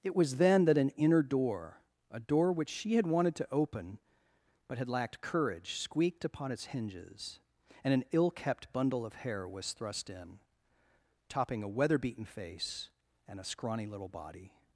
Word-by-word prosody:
It 190 -2 -3
was 155 -8 +3
then 185 +1 +8
that 155 -2 +7
an 135 -1 +5
inner 160 +2 +6
door 130 - -2 0.4
a 110 - -8
door 150 +10 +3
which 155 -4 -2
she 220 +8 -2
had 230 -6 +4
wanted 170 0 +3
to - - -4
open, 135 - -2 0.7
but 130 - -8
had 130 -1 -4
lacked 125 -2 -3
courage 90 +3 -2
squeaked 170 +2 -1
upon 145 -4 -5
its 120 - -7
hinges, 105 -9 -9 0.4
and 135 0 +3
an 130 -1 +3
ill 170 +1 +4
kept - - -5
bundle 130 -2 0
of 110 - -11
hair 105 -8 -6
was 95 +1 -6
thrust 105 -3 -6
in, 90 0 -15 0.9
topping 105 - -2
a - - -7
weather 145 +8 +3
beaten 120 -4 -6
face - - -7 0.4
and 100 -1 -13
a 95 - -14
scrawny 110 +2 -4
little 100 -2 -10
body. 95 +1 -14
130 Hz, 175 wpm, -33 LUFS, 105-155 Hz, 0.9 s, then